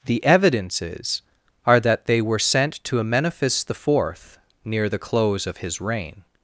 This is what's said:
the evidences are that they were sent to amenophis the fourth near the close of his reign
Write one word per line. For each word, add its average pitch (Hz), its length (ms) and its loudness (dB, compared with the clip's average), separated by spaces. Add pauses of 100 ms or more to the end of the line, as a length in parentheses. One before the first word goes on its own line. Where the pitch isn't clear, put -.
the 117 200 -2
evidences 131 960 0 (420)
are 120 160 6
that 113 280 0
they 117 160 2
were 110 160 -2
sent 139 460 -2
to 123 140 -2
amenophis 127 640 -2
the - 120 -6
fourth 104 640 -2 (240)
near 110 240 -2
the 101 100 -4
close 107 480 0
of 92 120 -8
his 87 240 -8
reign 98 420 -6 (200)